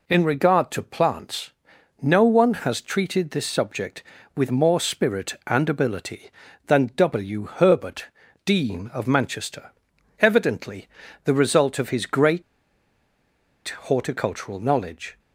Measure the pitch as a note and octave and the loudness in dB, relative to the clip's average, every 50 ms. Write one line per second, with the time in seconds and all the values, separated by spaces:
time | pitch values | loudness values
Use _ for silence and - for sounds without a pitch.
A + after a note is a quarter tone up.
0 | _ _ F3 F3 E3+ D#3 D3+ C#3 - F3 F#3 F3 - - - - - _ - - | _ _ 2 2 2 2 0 2 4 4 4 4 2 0 -6 -10 -10 _ -2 0
1 | E3 D#3 - - - - - - - - _ _ _ _ - _ _ _ _ _ | 0 0 0 -6 -12 -12 -12 -12 -12 -14 _ _ _ _ -20 _ _ _ _ _
2 | - C#3 E3+ F#3+ A3+ A#3 A3 A3+ A#3 B3 G#3+ - - C3 A#2 - _ - - G3+ | 0 2 4 4 4 4 4 4 4 2 0 -2 -4 -4 -4 -4 _ -4 -4 -4
3 | G3 - - F#3 F3+ D3 - C#3+ - - - - A2+ G2+ - - G2 - _ - | -4 -2 -2 -4 -4 -2 -6 -6 -6 -4 -2 -2 -4 -2 -4 -8 -10 -8 _ -18
4 | _ - - - - _ _ C#3+ C3+ - B2+ C3 D#3 E3 F3 D#3+ - - - _ | _ -20 -20 -20 -20 _ _ -4 -2 0 0 2 2 2 2 0 -2 -6 -4 _
5 | - C3 G2 F#2+ F#2 - - _ _ - A#2 B2+ D#3 D#3 D3 C#3 C#3+ A#2+ G2+ F2+ | -2 -2 -2 -4 -8 -10 -14 _ _ -2 0 0 0 0 0 -2 -2 -2 -2 -6
6 | _ - G#2+ - - - _ - - - - _ _ - D3 C#3+ C3 A2+ _ - | _ -10 -12 -12 -16 -20 _ -20 -20 -20 -20 _ _ 2 4 4 4 0 _ 0
7 | F#3 D#3+ - A2 G2 F#2+ G#2+ G#2 G2+ - - - E3+ F#3+ F3 C3+ - F2+ - - | 0 0 0 -4 -4 -4 -6 -8 -8 -10 0 4 6 6 6 4 0 -12 -12 -14
8 | - - _ _ _ _ _ _ _ - G3+ F#3+ D3 A2 F#2+ F2 F#2+ A#2 - C3+ | -18 -18 _ _ _ _ _ _ _ 0 0 2 0 -2 -4 -8 -10 -8 -8 -6
9 | A2 B2 C#3 C#3 A#2+ - - A2 - - - - - - _ _ _ _ _ _ | -2 0 0 0 0 -2 -6 -10 -10 -12 -12 -16 -20 -20 _ _ _ _ _ _
10 | _ _ _ _ G#3+ A3 G#3+ A#3 F#3+ D3+ G#2+ F#2+ - - G2+ F#2+ - _ _ - | _ _ _ _ 2 4 4 4 2 2 -4 -4 -10 -14 -14 -14 -18 _ _ -20
11 | - - - _ _ - C3+ C#3 C#3 B2+ - E3 C#3+ C3+ - - B2+ - C3 A#2 | -20 -20 -20 _ _ 0 2 2 2 4 4 4 4 4 0 -4 -4 -4 -4 -4
12 | F#2+ - - C3+ D3 D#3 E3 F3+ _ _ _ _ _ _ _ _ _ _ _ _ | -4 -4 2 2 4 4 2 0 _ _ _ _ _ _ _ _ _ _ _ _
13 | _ _ _ _ _ _ _ _ _ _ _ _ _ - - - - - C#3 B2+ | _ _ _ _ _ _ _ _ _ _ _ _ _ -16 -16 -14 -4 -2 -2 -2
14 | - - C3 - - G#2 - - - - G2 F#2 G#2 C3 C#3+ B2+ F#2+ E2 E2+ _ | -2 -4 -6 -4 -4 -4 -4 -8 -12 -12 -10 -6 -2 0 0 0 -2 -6 -14 _
15 | - - - _ _ _ | -18 -18 -18 _ _ _